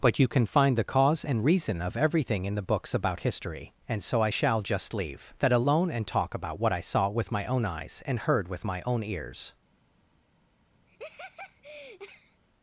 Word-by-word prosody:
But 125 -4 +4
you 135 - +6
can 120 -2 +2
find 140 -3 +4
the - - +3
cause 135 +6 +3
and 120 -8 -1
reason 140 - +2
of 90 +5 -4
everything 135 - +1
in 100 +1 -3
the 105 - -3
books - - -1
about - - -1
history, - - -4 0.2
and 110 -2 -2
so 115 +2 +2
I 110 - +3
shall 110 +1 +2
just 100 - -1
leave - - -7
that 130 - +3
alone 145 +9 +3
and 115 -8 -3
talk 95 - -1
about - - -7
what - - +2
I - - -1
saw 95 - +2
with 110 +2 -3
my 100 - -2
own 125 -2 0
eyes 80 -5 -5
and 130 -5 -2
heard 95 -3 +1
with 90 -1 -7
my 90 -1 -4
own 120 -3 -2
ears. 105 -3 -5
115 Hz, 185 wpm, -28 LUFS, 100-135 Hz, 0.2 s, you